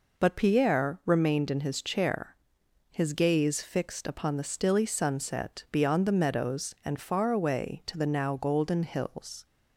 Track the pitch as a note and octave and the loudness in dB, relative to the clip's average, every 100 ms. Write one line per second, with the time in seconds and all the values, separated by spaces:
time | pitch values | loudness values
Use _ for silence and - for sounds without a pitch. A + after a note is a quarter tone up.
0 | _ _ F3+ - G3+ A3 C4 C3+ C#3 F3+ | _ _ 0 4 4 4 4 2 0 -4
1 | - E3+ D#3 D3 D3 C#3+ D3 C3+ - - | 2 4 4 2 0 -2 -2 -4 -4 0
2 | E3+ - - _ _ _ _ _ _ - | 0 -2 -8 _ _ _ _ _ _ -2
3 | D#3+ D3 E3+ E3 D3 D3 - F#3 E3+ - | -2 2 4 4 2 -2 -4 -4 -4 -8
4 | - - D#3 C#3+ - - F#3 G3 A3 - | -10 -6 -4 -4 -6 -2 2 2 0 -2
5 | D3+ C3+ - B2+ - - - D3+ C#3+ D#3+ | -2 -2 -4 -6 -6 -10 -4 0 2 2
6 | F#3+ G3 D3+ B2+ B2 C3+ - - C#3+ C#3+ | 2 2 2 0 -4 -4 -8 -10 -6 -6
7 | - F3+ A3+ A3+ D#3+ C3 - - - E3 | -4 -2 0 0 0 -2 -4 -10 -12 -2
8 | D3 D3 C#3 C#3 C#3+ D3 D#3 E3+ E3 C#3+ | 0 0 -2 -2 0 0 0 0 -2 -4
9 | - - - - - _ _ | -6 -8 -14 -16 -18 _ _